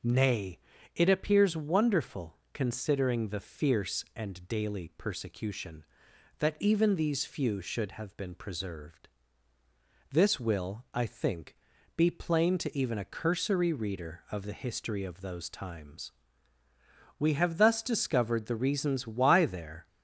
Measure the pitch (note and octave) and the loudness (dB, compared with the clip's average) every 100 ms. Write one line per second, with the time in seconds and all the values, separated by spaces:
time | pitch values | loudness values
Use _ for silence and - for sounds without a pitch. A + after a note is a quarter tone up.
0 | A#2+ B2 C3+ A#2 F#2+ F2 _ - - - | 2 4 4 2 -2 -10 _ -20 -16 2
1 | E3+ F#3+ - G3+ G3 E3 D3 F3+ A#3 G3 | 4 4 4 4 6 2 0 2 4 2
2 | - - E2+ _ _ - B2+ - - C#3 | 0 -8 -10 _ _ -2 -2 0 0 2
3 | C3 A#2+ G#2+ G2+ - - D3 A2+ F#2 - | 2 0 -2 -4 -8 -2 2 2 0 -6
4 | - - G#2 F#2 F2 A2 G#2+ G2+ E2+ - | -8 -8 -8 -8 -4 -2 -2 -4 -8 -8
5 | G#2+ F#2+ F2 - G#2+ - E2+ D#2 - _ | -6 -6 -12 -6 -6 -6 -10 -12 -18 _
6 | _ _ _ _ D3+ - G3+ G#3 G#3+ F3+ | _ _ _ _ -2 2 2 4 4 4
7 | D3+ C#3 - - B2+ G2+ - - G#2 - | 0 -2 -6 0 0 0 -4 -4 -4 -4
8 | G#2 - F#2 F2 - F2 F#2+ D#2+ D2+ - | -10 -8 -8 -8 -8 -6 -8 -8 -12 -18
9 | - _ _ _ _ _ _ _ _ _ | -20 _ _ _ _ _ _ _ _ _
10 | _ C#3 G3+ - A2+ G2 F2+ G#2+ - B2 | _ 2 2 2 0 0 0 -8 -6 -4
11 | A#2 - C#3+ E2+ D#2+ _ _ _ _ - | -4 0 -2 -2 -8 _ _ _ _ 0
12 | E3+ E3+ - E3 E3+ F#3 D3+ C#3+ B2+ A2 | 0 0 0 2 2 2 -2 -2 -2 -2
13 | F#2+ - D#3+ F3 - F#3 F3 C#3+ G#2+ F2+ | -4 -4 -2 -2 0 0 0 0 -2 -4
14 | E2 F2 _ G#2 G2+ F2+ B2+ - - G#2 | -6 -10 _ -6 -6 -6 -6 -6 -4 -4
15 | F#2+ F2 F#2+ F2 - - F#2+ E2 D2 D2 | -4 -6 -8 -6 -8 -8 -8 -10 -14 -14
16 | - _ _ _ _ _ _ _ _ _ | -14 _ _ _ _ _ _ _ _ _
17 | - _ D#3 C#3+ E3+ E3 G#3+ A3 - A#3 | -20 _ 0 2 0 6 4 4 -2 -2
18 | - C3+ A2+ A#2 A2 A2+ C3 C#3+ D3 C3+ | 2 2 2 0 0 0 0 0 0 -2
19 | A#2 A2 C3 F3+ D3 F2+ D#2 D#2+ - _ | -4 2 6 6 4 -2 -8 -14 -16 _